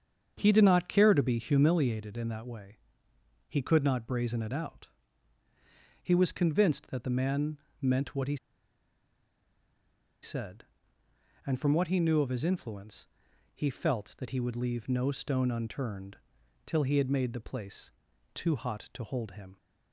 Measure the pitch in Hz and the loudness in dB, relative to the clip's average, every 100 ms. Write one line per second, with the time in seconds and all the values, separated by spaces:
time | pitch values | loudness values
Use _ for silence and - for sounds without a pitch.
0 | _ _ _ - 208 208 202 180 - - | _ _ _ 2 4 8 8 6 2 4
1 | 214 156 127 120 - 139 147 175 131 110 | 6 6 2 -2 2 4 6 4 0 -2
2 | 107 110 117 110 120 113 98 - _ _ | -6 -6 -6 -6 -8 -12 -14 -20 _ _
3 | _ _ _ _ _ 147 - 160 139 127 | _ _ _ _ _ -4 2 2 4 0
4 | 113 123 120 113 110 139 165 - - _ | -2 -2 -2 -2 -4 -4 -8 -12 -20 _
5 | _ _ _ _ _ _ _ _ _ _ | _ _ _ _ _ _ _ _ _ _
6 | - 175 180 - 170 151 196 139 - 127 | 0 2 2 2 0 4 2 0 -6 -8
7 | 131 127 135 143 151 151 _ _ 131 127 | -2 -2 0 -2 -4 -6 _ _ 0 0
8 | 139 135 131 143 _ _ _ _ _ _ | -2 -4 -4 -6 _ _ _ _ _ _
9 | _ _ _ _ _ _ _ _ _ _ | _ _ _ _ _ _ _ _ _ _
10 | _ _ - 139 101 101 - _ _ _ | _ _ -8 -6 -8 -12 -20 _ _ _
11 | _ _ _ _ - 131 143 151 175 185 | _ _ _ _ -4 0 2 2 2 2
12 | 165 156 135 127 156 185 - 101 104 - | 2 2 2 0 0 -2 -4 -10 -12 -16
13 | - _ _ _ _ _ 147 - 165 113 | -18 _ _ _ _ _ -4 -2 -2 -2
14 | - - 127 127 123 117 123 120 120 123 | -6 -12 -6 -4 -4 -2 -4 -4 -2 0
15 | 131 139 - 131 127 117 113 - 123 98 | 0 -4 -2 0 0 -2 -4 -6 -6 -6
16 | 98 - _ _ _ _ - 160 135 143 | -12 -16 _ _ _ _ -4 -2 2 2
17 | 131 139 127 117 - 127 98 - - _ | 2 0 0 -4 -8 -8 -8 -12 -16 _
18 | _ _ _ - 170 139 123 107 - - | _ _ _ -4 -2 -2 -4 -6 -10 -12
19 | 113 131 110 98 95 98 _ _ _ | -6 -6 -6 -10 -16 -18 _ _ _